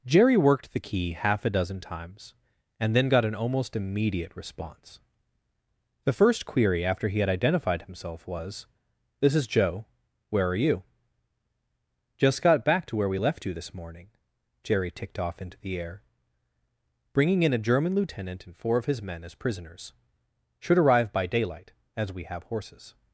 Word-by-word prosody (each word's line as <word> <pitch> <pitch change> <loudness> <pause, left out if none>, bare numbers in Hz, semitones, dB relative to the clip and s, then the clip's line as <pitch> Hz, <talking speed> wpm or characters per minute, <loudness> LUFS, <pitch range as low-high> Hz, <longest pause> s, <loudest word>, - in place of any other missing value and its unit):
Jerry 205 - +7
worked 140 - +4
the - - -2
key 90 -4 -4
half 105 +4 -1
a - - +3
dozen 95 0 -2
times 95 +5 -13 0.5
and 110 0 0
then 130 +2 +4
got 125 -4 +5
an 110 0 -2
almost 120 +2 -3
immediate 100 -3 -3
response. - - -13 1.1
The - - +2
first 225 +3 +4
query 95 - +2
after 95 +4 -1
he 105 +2 -2
had 100 -2 +1
identified 90 - +1
himself 85 -3 -12
was: 90 +3 -9 0.5
"This 140 +2 +4
is 155 -4 +2
Joe; 95 -1 0 0.5
where 100 -3 +2
are 90 - -1
you?" - - +1 1.4
"Just 135 0 +3
got 165 -4 +5
back 160 +3 +2
to - - -7
where 105 -2 0
we 95 0 -2
left 145 +10 -1
you 95 - -4
this 85 0 -10
morning," 85 0 -14 0.6
Jerry 90 -2 0
ticked - - -11
off 85 +2 -5
into 95 +1 -12
the 95 -2 -6
air. 85 +4 -9 1.1
"Bringing 170 +6 +3
in 160 -4 +4
a 115 -3 -1
German 140 +10 +2
lieutenant 95 - -4
and 85 - -20
four 115 +1 0
of 120 - -5
his 140 -6 -2
men 85 -4 -9
as 85 +1 -15
prisoners. 95 -4 -7 0.7
Should 175 - +3
arrive 120 - +5
by 95 -1 -1
daylight, 115 +5 -3 0.2
as 110 -3 -4
we 90 -2 -10
have 85 -1 -10
horses." 110 -3 -10
105 Hz, 170 wpm, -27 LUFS, 90-130 Hz, 1.4 s, Jerry